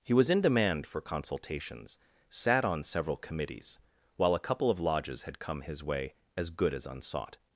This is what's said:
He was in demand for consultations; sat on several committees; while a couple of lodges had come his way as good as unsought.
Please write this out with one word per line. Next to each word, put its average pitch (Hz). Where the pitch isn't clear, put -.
He 120
was 135
in 190
demand 107
for 80
consultations; 71
sat 123
on 82
several 78
committees; -
while 90
a 85
couple 131
of 95
lodges 78
had 73
come 76
his 76
way 69
as 85
good 85
as 65
unsought. 65